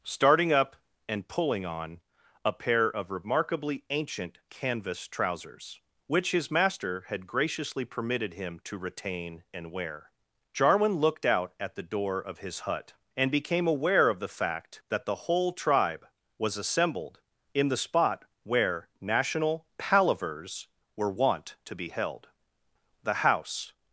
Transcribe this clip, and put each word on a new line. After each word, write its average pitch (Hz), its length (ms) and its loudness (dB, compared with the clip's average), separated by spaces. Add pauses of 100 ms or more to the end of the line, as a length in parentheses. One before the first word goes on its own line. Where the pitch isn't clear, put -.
Starting 160 480 4
up, 139 240 4 (320)
and 104 200 -4
pulling 123 380 0
on 82 340 -6 (440)
a 107 100 2
pair 117 360 2
of 98 220 -4
remarkably 139 800 -2
ancient 139 500 -6 (100)
canvas 107 580 -4
trousers, 85 720 -6 (280)
which 180 240 0
his 170 180 -2
master 151 580 0
had 95 200 -6
graciously 139 580 -2
permitted 113 480 -2
him 87 300 -6
to - 140 -8
retain 87 680 -8 (100)
and 82 180 -10
wear, 82 400 -8 (420)
Jarwin 202 420 4
looked 156 300 2
out 92 340 2
at 98 160 -4
the 98 80 -6
door 98 360 -2
of 92 200 -10
his 92 220 -8
hut - 320 -4 (220)
and 131 140 0
became 170 380 0
aware 160 420 4
of 98 100 0
the 98 80 -4
fact - 640 -6
that 107 160 -2
the - 220 -4
whole 180 260 0
tribe 113 540 2 (320)
was 107 180 0
assembled 104 640 -2 (340)
in 139 140 2
the 135 100 2
spot 135 480 0 (180)
where 101 460 0 (100)
national 156 680 0 (100)
"palavers" 92 920 0 (280)
were 104 160 -2
wont 98 540 0
to - 100 -12
be 87 140 -8
held. 85 400 -6 (720)
The 104 220 -2
"House - 480 0 (200)